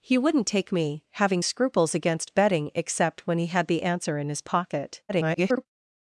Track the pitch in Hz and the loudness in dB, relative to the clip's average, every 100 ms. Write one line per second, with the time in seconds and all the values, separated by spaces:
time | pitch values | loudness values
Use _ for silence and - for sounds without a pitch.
0 | - 254 285 311 202 196 - 180 151 151 | 2 2 4 2 2 0 0 0 0 -4
1 | _ - 202 185 - - 269 190 160 170 | _ -2 2 2 -2 -2 0 2 2 2
2 | 175 160 - - 208 170 151 - 165 - | 0 -2 -2 2 2 2 -2 -4 -4 0
3 | 170 - - 170 170 180 165 170 180 175 | -2 -2 -4 -2 0 -2 0 0 0 -2
4 | - 147 143 147 - 180 180 147 135 - | -2 -4 -4 -6 -2 -2 -2 -6 -6 -14
5 | - 190 160 160 175 247 - _ _ _ | -4 -2 0 0 0 0 -4 _ _ _
6 | _ | _